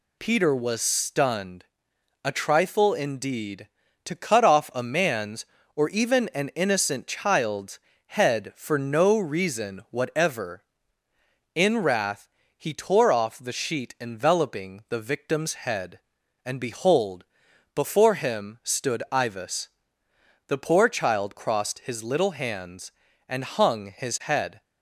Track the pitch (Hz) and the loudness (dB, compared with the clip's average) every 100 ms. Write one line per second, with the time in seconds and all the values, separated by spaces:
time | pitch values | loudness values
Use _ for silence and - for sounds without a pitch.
0 | _ _ - 233 170 131 120 113 - - | _ _ 0 2 2 2 -2 -2 -2 -2
1 | - - 135 110 95 90 _ _ _ _ | -2 0 2 0 -6 -14 _ _ _ _
2 | _ _ 135 - - 151 180 - 208 165 | _ _ -6 -4 2 2 4 2 2 2
3 | 143 135 135 123 104 98 107 _ _ _ | -4 -4 -6 -4 -6 -10 -16 _ _ _
4 | - 185 - 226 220 151 - 127 120 147 | -14 -12 4 6 8 6 2 -8 -4 0
5 | 185 113 104 110 - _ _ - 151 202 | 0 0 -4 -10 -16 _ _ -2 0 0
6 | 240 254 226 143 139 - 190 196 - 131 | 2 2 0 -4 -6 -2 0 2 0 -4
7 | - - 202 175 113 104 101 - _ _ | -6 -4 2 2 2 -4 -8 -20 _ _
8 | _ - 170 110 98 _ - 147 139 147 | _ 2 4 4 -4 _ -2 -2 0 4
9 | 190 220 170 160 185 113 101 95 - 120 | 4 4 2 -2 -2 -2 -8 -10 -8 -4
10 | 127 156 165 117 90 87 _ _ _ _ | -2 2 0 0 -10 -12 _ _ _ _
11 | _ _ _ _ _ 156 202 226 160 117 | _ _ _ _ _ 0 2 2 2 2
12 | 101 104 _ _ _ _ 165 - - 196 | 0 -6 _ _ _ _ -10 -10 2 4
13 | 233 123 113 - 123 - - 156 120 - | 6 4 0 -6 -10 -8 -4 -4 -6 -12
14 | 120 113 143 175 135 104 95 95 _ 117 | -12 0 2 2 0 -4 -12 -16 _ -8
15 | 110 147 - 156 156 - 135 104 90 - | -4 -6 -2 -4 -4 -6 -4 -4 -6 -14
16 | _ _ _ _ 127 131 120 - 185 156 | _ _ _ _ -10 -6 -8 0 4 4
17 | 104 90 _ _ _ _ _ - 139 196 | 2 -8 _ _ _ _ _ -6 0 4
18 | 220 185 147 110 101 113 - - 135 117 | 4 4 -2 -4 -8 -12 -6 -4 -2 -4
19 | - 135 123 95 90 - - _ _ _ | -2 -2 -2 -4 -8 -10 -10 _ _ _
20 | _ _ _ _ _ 139 - 175 226 - | _ _ _ _ _ -6 2 4 4 2
21 | 139 107 101 - - 107 104 - - 117 | 0 0 -4 -6 -2 -2 -2 -8 -10 -10
22 | 113 147 196 147 127 101 90 92 - _ | -4 0 0 -2 -6 -6 -10 -14 -18 _
23 | _ _ - 127 131 - 202 113 98 - | _ _ -10 -8 -6 2 2 2 -8 -10
24 | 127 110 - 143 90 - _ _ | -8 -6 -2 -2 -2 -12 _ _